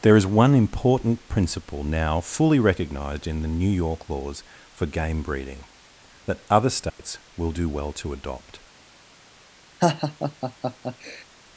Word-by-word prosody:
There 110 -1 +10
is 105 -3 +8
one 115 +8 +7
important 120 0 +2
principle 80 -7 -2
now 80 +2 0
fully 155 - +4
recognized 75 - 0
in 80 -1 -4
the - - -3
New 85 +5 0
York 85 -5 -2
laws 70 0 -7 0.3
for - - -4
game 80 +1 -3
breeding 70 -3 -8 0.6
that - - -4
other - - +6
states - - -4 0.2
will 85 -1 -2
do 85 0 -2
well 75 0 -5
to - - -7
adopt. 70 -1 -11
80 Hz, 125 wpm, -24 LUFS, 75-105 Hz, 0.6 s, There